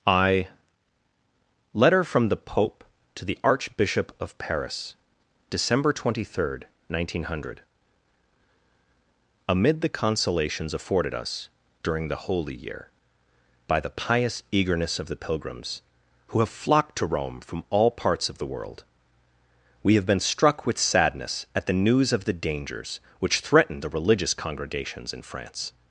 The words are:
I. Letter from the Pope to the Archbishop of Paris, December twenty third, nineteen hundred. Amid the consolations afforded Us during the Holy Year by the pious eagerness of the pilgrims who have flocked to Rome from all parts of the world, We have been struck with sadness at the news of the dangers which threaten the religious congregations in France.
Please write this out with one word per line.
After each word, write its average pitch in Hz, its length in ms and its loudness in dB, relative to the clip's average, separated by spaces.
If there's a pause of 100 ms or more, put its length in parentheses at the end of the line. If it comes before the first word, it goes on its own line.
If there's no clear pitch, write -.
I. 95 400 4 (1300)
Letter 165 280 6
from 120 260 2
the 98 80 2
Pope - 460 -2 (300)
to - 100 -12
the 92 200 -4
Archbishop 113 760 0
of - 200 -10
Paris, - 560 -6 (560)
December 143 420 0
twenty 113 360 -2
third, 73 360 -4 (240)
nineteen 85 360 -2
hundred. 76 340 -8 (1900)
Amid 117 340 2
the 165 80 0
consolations 85 840 0
afforded 78 400 0
Us - 360 -8 (340)
during 80 240 -2
the 71 180 -6
Holy 80 300 -2
Year 60 340 -12 (760)
by 80 120 4
the 73 120 -4
pious 120 500 -2 (100)
eagerness 90 460 0
of 78 100 -6
the - 80 -4
pilgrims 67 680 -8 (460)
who 110 100 0
have 110 100 2
flocked - 460 0
to - 100 0
Rome 69 340 -2
from 82 300 -8
all 110 220 6
parts - 360 0
of - 120 -10
the 71 80 -4
world, 58 380 -10 (960)
We 101 100 6
have 98 140 4
been 98 120 4
struck - 460 2
with 113 140 -2
sadness 73 760 0
at - 140 -2
the 95 60 0
news 117 380 4
of 110 140 -2
the 107 80 0
dangers 71 680 -6 (200)
which - 220 -2
threaten 143 400 4
the 76 80 -6
religious 82 440 2
congregations 69 800 -8
in 62 80 -12
France. - 520 -12 (160)